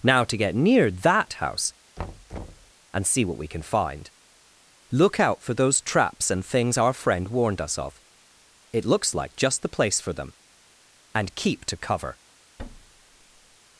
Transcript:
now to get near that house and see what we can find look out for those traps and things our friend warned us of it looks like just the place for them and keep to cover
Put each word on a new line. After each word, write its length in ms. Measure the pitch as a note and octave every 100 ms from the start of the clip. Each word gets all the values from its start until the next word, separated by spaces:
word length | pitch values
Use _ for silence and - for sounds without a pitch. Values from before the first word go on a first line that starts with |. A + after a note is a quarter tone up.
now 200 | B2+ C3
to 140 | A2+ G#2
get 180 | G2+
near 340 | G2 F3+ B3+ B2
that 440 | F#2 E3 G#3 -
house 400 | - C#2+ - - - _ - - - - - - - - _ _
and 120 | F#2 F#2+
see 200 | - G2
what 120 | A#1
we 100 | D#2
can 140 | E2+
find 480 | - A2 D#2+ C#2+ - _ _ _ _ _ _ _ _
look 300 | B2+ G3 -
out 220 | D#3+ G2
for 120 | -
those 280 | A#2 C3 C#3
traps 480 | - E3+ G#2+ - -
and 140 | F#2
things 340 | - B2+ A#2+ B2
our 160 | A#2
friend 340 | C3 - F2+ F#2
warned 320 | A#2+ A#2 F#2
us 180 | D2+ -
of 220 | C#2 - _ _ _ _ _ _ _
it 140 | A#2 A2
looks 280 | G3+ -
like 220 | - C2+ -
just 260 | C3 -
the 140 | - -
place 240 | A2 -
for 140 | -
them 200 | D2+ C2+ - _ _ _ _ _ _ _
and 220 | A2 G2 -
keep 300 | G3 - -
to 100 | F2
cover 420 | - E2 C#2 - _ _ _ - - - - - _ _ - - _ _ _